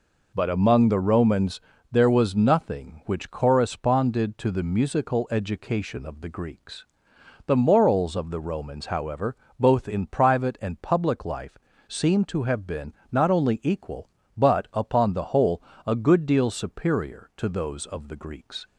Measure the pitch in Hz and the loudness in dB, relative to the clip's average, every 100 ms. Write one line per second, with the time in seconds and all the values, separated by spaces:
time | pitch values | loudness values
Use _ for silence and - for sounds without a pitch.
0 | _ _ _ - 87 90 101 120 117 101 | _ _ _ -4 -2 2 4 6 6 4
1 | 95 113 117 101 95 - _ _ _ 120 | 4 4 4 2 0 -4 _ _ _ 2
2 | 123 123 110 95 110 160 - 71 73 78 | 4 4 2 2 4 2 0 -10 -10 -14
3 | - 92 - - 127 131 120 - 123 127 | -6 -6 -6 -2 2 2 2 -2 0 2
4 | 131 117 110 - 113 92 85 95 139 156 | 0 0 -4 -2 -4 -2 -2 0 0 -2
5 | - 120 120 113 104 104 - 110 98 - | -2 -4 -2 -4 -4 -8 -4 -6 -4 -10
6 | 71 76 82 80 85 - - - - _ | -12 -12 -12 -10 -10 -12 -20 -20 -20 _
7 | _ _ - - - 131 123 214 196 98 | _ _ -20 -16 0 2 4 6 6 2
8 | 87 90 82 82 80 80 73 71 - 82 | 0 -4 -6 -6 -6 -6 -8 -12 -6 -6
9 | 76 73 107 - _ - 123 131 - 104 | -6 -6 -8 -8 _ 0 2 2 -2 -4
10 | 92 - 131 127 127 - 98 85 - 175 | -4 2 2 2 -2 -6 -10 -10 -4 -2
11 | 165 120 85 67 65 _ _ _ _ - | 0 -4 -6 -10 -10 _ _ _ _ -2
12 | 156 196 196 160 123 120 92 78 73 - | 0 2 0 -2 -2 -4 -4 -8 -8 -16
13 | _ 127 165 185 135 113 143 196 - - | _ 0 2 2 2 0 -2 -4 -6 -14
14 | - _ _ - 135 90 - 107 107 120 | -14 _ _ 2 2 2 -2 -6 0 2
15 | 113 90 76 139 113 87 - - - 117 | 2 0 0 2 2 0 -8 -10 -4 0
16 | 113 180 147 139 123 - 95 - 170 135 | 2 2 4 2 2 -4 -10 -6 -2 -2
17 | 71 - - - 107 90 78 71 - 90 | -4 -12 -20 -6 -4 -2 -6 -6 -10 -12
18 | 73 78 78 73 _ - - | -12 -12 -12 -14 _ -16 -14